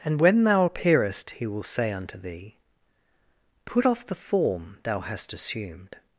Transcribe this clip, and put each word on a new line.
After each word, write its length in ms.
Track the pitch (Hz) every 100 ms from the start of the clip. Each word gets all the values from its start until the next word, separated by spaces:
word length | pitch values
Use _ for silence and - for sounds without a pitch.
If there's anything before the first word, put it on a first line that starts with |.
And 160 | 156 151
when 260 | 170 226
thou 200 | 220 196
appearest, 680 | 180 - 175 151 101 - -
he 160 | - 113
will 180 | 104
say 260 | - - 113
unto 260 | 95 92 98
thee, 380 | 95 85 101 _ _ _ _ _ _ _ _ _ _ _
"Put 200 | - 240
off 220 | 247 240
the 100 | -
form 640 | 185 - 196 139 90 87 95
thou 160 | - 101
hast 340 | 90 104 -
assumed." 640 | - - 113 98 80 92 - _